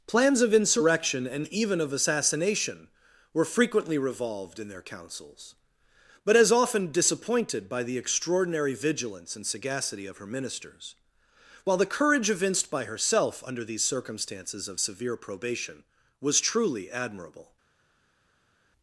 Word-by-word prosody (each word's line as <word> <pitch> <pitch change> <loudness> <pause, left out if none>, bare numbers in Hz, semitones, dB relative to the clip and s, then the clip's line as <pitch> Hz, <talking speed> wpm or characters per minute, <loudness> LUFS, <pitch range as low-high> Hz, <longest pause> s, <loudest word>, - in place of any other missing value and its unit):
Plans 255 +3 +4
of 240 -3 +4
insurrection 165 -9 +4
and 145 +4 -6
even 200 -3 -1
of 150 -3 -3
assassination 150 - +1 0.5
were 160 +1 +2
frequently 215 -9 +1
revolved 115 -8 -5
in 110 - -10
their 95 -3 -14
councils, 75 -3 -15 0.7
but 215 +2 +5
as 230 -2 +8
often 230 -7 +3
disappointed 180 - +1
by 125 -2 -3
the 125 +1 -5
extraordinary 165 +1 0
vigilance 120 - -4
and 105 -2 -9
sagacity 135 -7 -4
of 95 - -14
her 100 - -16
ministers; 130 +1 -9 0.7
while 190 -1 +2
the 200 - +3
courage 285 +1 +2
evinced 190 -2 0
by 150 -5 -3
herself 110 - 0
under 125 -2 -8
these 110 -1 -3
circumstances 105 -6 -4
of 95 -3 -5
severe 115 +2 -2
probation 120 +5 -8 0.4
was 145 +2 +4
truly 225 0 0
admirable. 120 -7 -9
145 Hz, 130 wpm, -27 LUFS, 115-195 Hz, 0.7 s, as